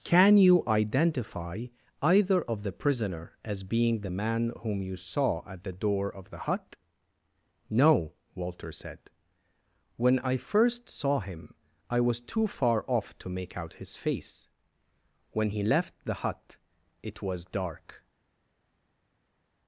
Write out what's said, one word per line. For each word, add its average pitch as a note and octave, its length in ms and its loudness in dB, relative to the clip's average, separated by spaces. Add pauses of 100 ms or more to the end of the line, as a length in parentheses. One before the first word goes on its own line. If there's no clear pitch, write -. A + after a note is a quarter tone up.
"Can G3 340 6
you F3+ 300 8
identify A2 1000 0 (340)
either F#3 400 4
of G#2+ 220 -4
the G2+ 80 0
prisoner G#2 720 -2
as G2+ 200 -4
being A2+ 360 0
the G2+ 100 -6
man A2+ 440 -2 (100)
whom G2+ 200 -2
you F#2+ 140 -4
saw A2+ 520 -2
at F#2 160 -12
the F#2+ 80 -6
door G2 420 -2
of G2 160 -12
the F2 100 -12
hut?" - 360 -6 (920)
"No," A2+ 440 2 (220)
Walter F2 360 -6
said. - 380 -10 (840)
"When B2 240 2
I C3 180 -2
first A#3 520 0
saw C#3 300 -2
him F2 340 -10 (360)
I A#2+ 100 0
was A#2+ 200 2
too A3 280 -2
far A#2 400 0
off B2 320 -2
to F#2+ 100 -10
make F2+ 260 -6
out E2 180 -6
his - 220 -10
face. - 520 -6 (840)
When G#2+ 180 0
he G#2 160 -2
left C#3 300 0 (120)
the G#2 100 -2
hut - 420 -6 (440)
it - 200 -8
was F#2 240 -4
dark." - 600 -8 (1600)